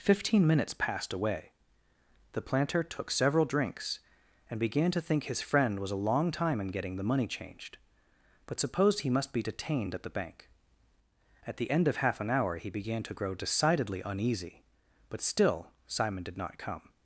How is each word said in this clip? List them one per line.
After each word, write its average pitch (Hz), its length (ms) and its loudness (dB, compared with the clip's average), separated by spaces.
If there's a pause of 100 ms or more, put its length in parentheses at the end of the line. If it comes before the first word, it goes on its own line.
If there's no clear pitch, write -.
Fifteen 196 460 4
minutes 156 260 4
passed - 400 -4
away. 95 380 -2 (800)
The 117 80 -2
planter 143 400 0
took - 300 -8
several 147 340 4
drinks, 143 540 -2 (500)
and 113 100 -6
began 139 300 2
to 175 120 -2
think 156 240 0
his - 180 -6
friend 117 360 2
was 98 120 -4
a 101 160 0
long 147 240 2
time 160 280 0
in 98 100 -4
getting 92 260 -4
the 95 80 -4
money 123 240 2
changed, - 500 -12 (720)
but - 120 -6
supposed 196 420 2
he 135 100 0
must 131 200 0
be 113 120 -2
detained 110 500 -4
at 92 80 -6
the - 80 -10
bank. 87 400 -8 (960)
At 120 120 -8
the 120 120 -2
end 160 180 4
of 131 100 2
half 123 220 2
an 107 120 -2
hour 104 260 2
he 92 140 -8
began 110 320 -4
to - 100 -8
grow 95 220 -4
decidedly 104 680 0
uneasy, 98 600 -2 (460)
but - 120 -8
still 98 460 2 (180)
Simon 98 380 -2
did 90 140 -8
not 92 200 -6
come. - 360 -8 (120)